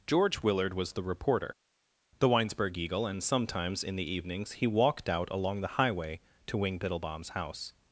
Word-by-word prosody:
George 180 - +4
Willard 95 -3 +2
was 90 -1 -3
the 95 - -4
reporter 90 0 0 0.7
the 130 - +7
Winesburg 110 -6 +2
Eagle 90 +6 -1
and 95 -3 -4
sometimes 100 -8 +1
in 95 0 -5
the 90 -1 -3
evenings 90 +3 -5
he 125 - 0
walked 120 +6 +3
out 85 +1 0
along 95 +1 -2
the 95 - -1
highway 90 - +1 0.3
to - - -2
Wing 95 -3 -1
Biddlebaum's 85 -4 -4
house. - - -6
95 Hz, 175 wpm, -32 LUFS, 90-110 Hz, 0.7 s, the